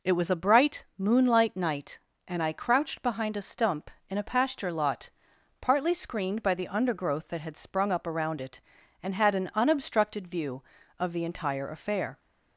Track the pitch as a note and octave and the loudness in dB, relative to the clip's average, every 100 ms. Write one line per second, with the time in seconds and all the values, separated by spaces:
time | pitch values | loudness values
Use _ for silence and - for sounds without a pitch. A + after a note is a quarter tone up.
0 | F#3 F3 F3 F3 F#3+ A3+ D4 - - - | 2 0 2 0 6 6 6 -2 -14 -4
1 | G3 B3 B3+ A3+ A3+ - F3 C#3+ - - | 4 4 6 4 4 0 -2 -2 -8 -18
2 | _ _ - F3 D#3+ D#3+ - B3+ D4 - | _ _ -6 -2 -2 -2 2 2 2 -4
3 | B3 G#3 G#3+ G3+ - - A3 D3+ - - | -4 -2 -4 -4 -8 0 0 0 -8 -20
4 | _ G3 G3+ B3+ C4 - F#3+ D#3+ D3 B2 | _ -6 0 0 0 -2 -4 0 -2 -2
5 | - _ _ _ _ _ - C#4 D4+ F4 | -10 _ _ _ _ _ 2 2 2 -2
6 | - A3+ F#3 G#3+ G3+ F3+ F#3 G3+ B3+ F#3+ | -2 -4 -2 0 0 0 -2 0 0 0
7 | F3+ D3 - E3 D#3+ - - F#3+ G3+ F3 | -2 -2 -4 -8 -6 -10 -6 -2 0 0
8 | F3 D#3+ D#3 D3+ C3 - _ - _ _ | -2 -2 -2 -4 -8 -12 _ -20 _ _
9 | G3 F#3+ G#3 G3 F#3 G#3+ B3+ D4+ - A3 | -6 2 2 2 -2 0 2 2 2 0
10 | G#3 G#3+ F3+ F3 D3 B2+ _ - _ _ | 0 -2 -6 -4 -4 -6 _ -20 _ _
11 | F3+ E3+ E3 E3+ D3+ C#3 C#3 D#3+ - G#3 | -4 -2 -4 -4 -4 -2 -6 -8 -4 -2
12 | B2+ C#3 _ _ _ | -4 -8 _ _ _